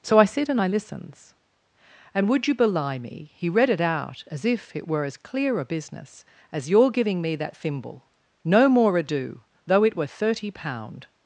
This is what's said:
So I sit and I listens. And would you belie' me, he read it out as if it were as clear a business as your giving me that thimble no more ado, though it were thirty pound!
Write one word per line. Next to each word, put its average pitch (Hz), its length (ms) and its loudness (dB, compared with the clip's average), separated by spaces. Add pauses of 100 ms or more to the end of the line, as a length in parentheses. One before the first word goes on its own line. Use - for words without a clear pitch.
So - 180 4
I 214 60 8
sit 285 240 -4
and 262 100 0
I 196 100 0
listens. - 680 -8 (800)
And 196 140 2
would 254 180 2
you 285 80 0
belie' 160 440 0
me, 123 360 -12
he 175 140 -4
read 233 200 2
it 175 120 0
out 160 480 -4
as 143 160 -10
if 233 300 -2
it - 120 -8
were 151 180 -2
as 139 120 -8
clear 269 420 -4
a 135 60 -4
business - 600 -10 (260)
as 147 180 -8
your 220 220 6
giving 208 300 -2
me 160 140 -2
that 147 220 -8
thimble 135 500 -8 (400)
no 220 240 6
more 233 280 4
ado, 139 440 -4 (240)
though 196 180 4
it 220 140 0
were 151 100 -2
thirty 214 440 -4
pound! 123 560 -12 (180)